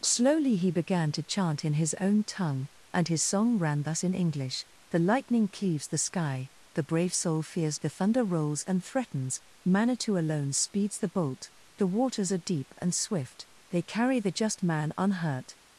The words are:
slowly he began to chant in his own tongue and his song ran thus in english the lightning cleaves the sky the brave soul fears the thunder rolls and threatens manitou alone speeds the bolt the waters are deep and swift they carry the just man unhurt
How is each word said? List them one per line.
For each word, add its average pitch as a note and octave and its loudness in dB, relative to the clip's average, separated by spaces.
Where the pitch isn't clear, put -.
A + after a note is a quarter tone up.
slowly C#4 4
he F3+ 4
began E3 0
to D#3 -4
chant D#3+ -2
in D3+ 2
his D#3 2
own G#3 4
tongue C#3 -4
and F3 2
his E3 0
song A3 2
ran D3 0
thus D#3 -2
in F#3 0
english D3 -2
the - 0
lightning A3 2
cleaves E3+ -2
the D#3+ -2
sky C3+ -4
the E3+ -2
brave E3 0
soul D#3+ 0
fears D#3 -2
the D#3+ -4
thunder A3 0
rolls D#3 0
and F#3 0
threatens C#3 -4
manitou G#3 2
alone D3+ 0
speeds - -2
the F#3+ -2
bolt D3+ -4
the G3 2
waters G3+ 0
are F3 -4
deep C#3+ -2
and F3 0
swift - -4
they F3 0
carry B3 0
the G3 -2
just G#3+ -2
man D#3 0
unhurt E3 -2